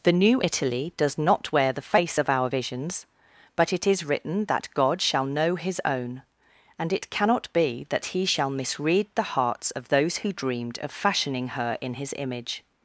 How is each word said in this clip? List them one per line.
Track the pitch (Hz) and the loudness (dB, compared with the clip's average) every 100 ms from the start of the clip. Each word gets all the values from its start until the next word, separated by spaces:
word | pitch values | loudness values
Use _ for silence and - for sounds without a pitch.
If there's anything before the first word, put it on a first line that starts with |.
The | 180 | 4
new | 175 202 254 | 6 6 4
Italy | 170 - 135 120 160 | 2 0 -2 -2 -6
does | - 147 - | 0 0 2
not | 156 202 - | 2 2 2
wear | 151 135 | 2 2
the | 135 | 0
face | - 208 175 - | 2 2 2 0
of | 143 | 2
our | 135 127 | 2 2
visions; | 131 120 127 156 - - _ _ _ _ - | 0 -4 -6 -6 -8 -12 _ _ _ _ 0
but | 165 | 2
it | 180 196 | 2 2
is | 190 | 2
written | 151 147 - 190 214 | 0 -2 -2 -4 0
that | 135 - | -2 -2
God | - 135 185 | 2 2 2
shall | - 139 | 0 0
know | 135 147 165 175 | -2 0 0 0
His | 175 180 - | -4 -2 -2
own, | 131 123 127 _ _ _ _ _ - | -2 -4 -10 _ _ _ _ _ -6
and | 165 | -2
it | 185 - | -2 -4
cannot | - 208 240 - | 0 2 2 2
be | 170 151 120 143 | 2 2 0 -4
that | 139 - | -4 -2
He | 185 185 | -2 0
shall | - 139 | 0 0
misread | 139 131 - 151 185 208 - | -2 -4 -2 2 2 2 -2
the | |
hearts | 202 - 123 - - | 0 0 0 0 -6
of | - 120 | -8 2
those | 139 160 - | 2 2 -2
who | 208 | -4
dreamed | - 131 120 120 - | -2 -2 -2 -4 -6
of | 143 | -8
fashioning | - 202 180 147 131 127 | 0 0 0 -2 -2 -4
her | 131 120 - | -4 -2 -2
in | 127 | -6
His | 123 139 - | -6 -8 -6
image. | 135 123 120 - _ _ | -6 -6 -8 -12 _ _